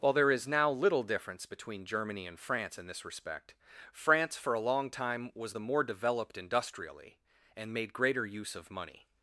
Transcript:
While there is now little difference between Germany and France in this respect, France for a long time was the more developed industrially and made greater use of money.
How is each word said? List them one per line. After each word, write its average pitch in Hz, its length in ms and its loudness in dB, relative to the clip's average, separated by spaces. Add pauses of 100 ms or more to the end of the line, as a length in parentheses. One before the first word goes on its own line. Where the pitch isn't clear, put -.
While 139 120 4
there 139 180 6
is 123 160 2
now 151 240 4
little 139 320 4
difference 101 420 -4
between 101 400 -10
Germany 104 400 -2
and 87 140 -12
France 113 400 -4
in 87 80 -12
this - 180 -10
respect, - 480 -10 (400)
France 156 420 4
for 120 200 0
a 113 40 2
long 131 300 2
time 120 460 -2
was 113 180 -6
the 113 80 -6
more 131 240 2
developed 117 540 0
industrially 90 840 -4 (380)
and 110 160 -8
made 113 180 -2
greater 127 340 2
use 104 300 -8
of 85 160 -12
money. 87 360 -10 (160)